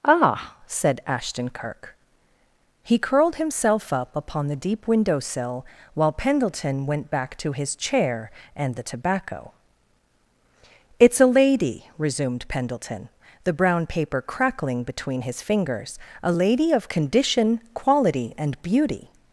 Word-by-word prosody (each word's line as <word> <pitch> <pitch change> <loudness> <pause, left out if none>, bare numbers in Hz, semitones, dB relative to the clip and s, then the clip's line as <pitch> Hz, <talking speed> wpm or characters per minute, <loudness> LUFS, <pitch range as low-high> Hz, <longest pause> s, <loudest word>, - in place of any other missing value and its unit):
"Ah!" 310 +3 +4
said - - 0
Ashton 125 0 -4
Kirk. - - -12 0.9
He 235 +1 +3
curled 300 +7 +3
himself 240 -9 0
up 125 +3 -3
upon 150 0 -4
the 145 - -3
deep 210 - -5
window 215 -9 +3
sill 125 0 -6 0.3
while 155 0 +2
Pendleton 190 - -1
went 150 -1 -4
back 130 - -4
to 150 - -4
his 140 0 -4
chair 125 - -1 0.2
and 135 -4 -4
the 125 - -9
tobacco. 180 +10 -5 1.5
"It's 240 +1 +9
a 260 - +10
lady," 270 +1 +3
resumed 135 -5 -3
Pendleton, 125 -2 -7 0.3
the 180 - +1
brown 175 0 +2
paper 150 -5 -3
crackling 145 - -2
between 130 0 -6
his 125 -1 -7
fingers, 130 - -2 0.2
"a 175 - +2
lady 230 - +3
of 250 -9 +2
condition, 230 - +2
quality 170 - +2
and 145 -1 -4
beauty." 255 +12 0
165 Hz, 130 wpm, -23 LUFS, -, 1.5 s, a